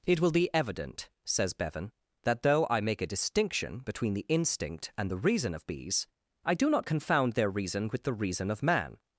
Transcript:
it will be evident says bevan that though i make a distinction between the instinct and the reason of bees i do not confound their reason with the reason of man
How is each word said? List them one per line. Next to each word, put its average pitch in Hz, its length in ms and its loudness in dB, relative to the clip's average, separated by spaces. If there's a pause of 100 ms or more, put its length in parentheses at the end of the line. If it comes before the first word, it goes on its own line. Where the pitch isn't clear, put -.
it 170 140 4
will 170 120 4
be 170 220 4
evident 104 560 -2 (140)
says 95 300 0
bevan 82 380 -4 (320)
that 120 180 0
though 151 280 4
i 117 100 2
make 107 220 0
a 92 40 2
distinction 104 720 -2
between 107 340 -2
the 101 140 -4
instinct 156 680 -2
and 98 140 -2
the 90 80 -2
reason 127 380 0
of 78 120 -10
bees 76 400 -4 (380)
i 180 100 2
do 269 140 2
not 302 180 0
confound 135 480 0
their 107 160 2
reason 101 400 -2
with 123 140 -4
the 131 100 -2
reason 98 380 -2
of 107 100 -4
man 101 360 0 (220)